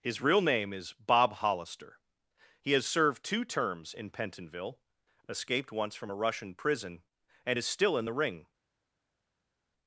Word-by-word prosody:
His 120 -3 -3
real 165 +10 +6
name 110 - +2
is 90 -4 -9
Bob 120 +2 +5
Hollister. - - -3 0.6
He 140 - -2
has 135 -4 +5
served 150 -6 +3
two 230 +4 -1
terms 80 - -3
in 110 -3 -10
Pentonville, 95 -7 -8 0.5
escaped 130 +2 -2
once 105 -1 -3
from 105 - -9
a 100 - -6
Russian 110 -3 -2
prison, 100 - -2 0.4
and 125 0 +1
is 120 - -1
still 205 - +3
in 115 - -1
the 115 0 -4
ring. 135 - -2
115 Hz, 150 wpm, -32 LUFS, 100-140 Hz, 0.6 s, real